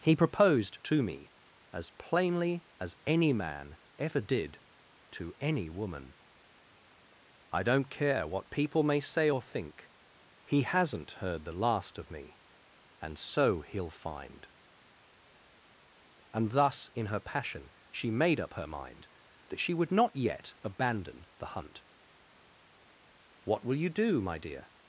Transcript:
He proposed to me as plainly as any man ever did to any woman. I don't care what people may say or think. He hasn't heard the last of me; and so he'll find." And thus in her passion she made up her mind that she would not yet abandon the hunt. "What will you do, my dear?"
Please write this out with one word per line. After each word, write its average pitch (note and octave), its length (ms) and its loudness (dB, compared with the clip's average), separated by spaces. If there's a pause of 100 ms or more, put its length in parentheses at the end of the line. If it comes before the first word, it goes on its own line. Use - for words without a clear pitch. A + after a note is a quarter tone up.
He D#3+ 140 6
proposed D#3 680 4
to D3+ 200 4
me D2 260 -4 (440)
as - 240 -8
plainly F3 640 0 (160)
as - 160 -6 (100)
any D#3 280 6
man D2+ 420 -4 (220)
ever C#3+ 240 0
did G2 360 0 (540)
to E2+ 280 -8
any C3+ 280 0
woman. D#2+ 460 -8 (1400)
I F2 120 0
don't C3 260 2
care C3+ 360 0
what F2+ 240 -4
people D3+ 320 0
may D3 200 2
say D#3 280 0
or C3 140 2
think. - 480 -10 (560)
He C#3+ 160 4
hasn't D3 580 0
heard E2+ 260 -2
the E2 120 -8
last G#2+ 400 0
of E2 140 -12
me; D2 260 -14 (640)
and D#2 160 -8
so A2+ 440 2
he'll F2 420 -8
find." C#2 460 -10 (1800)
And A2+ 180 0
thus C#3 420 2
in A2+ 140 -2
her G#2 140 -2
passion - 500 -8 (180)
she - 220 -4
made C#3+ 300 2
up - 140 -8
her D#2+ 120 -6
mind C#2 400 -12 (400)
that - 140 -8
she - 120 0
would E3 200 0
not A3 240 4
yet G#2+ 380 -2 (100)
abandon F#2+ 600 -2 (140)
the - 160 -12
hunt. - 280 -12 (1600)
"What - 180 0
will B2 140 0
you E3+ 120 0
do, F#3+ 320 2
my F2 180 -2
dear?" D2 280 -10 (220)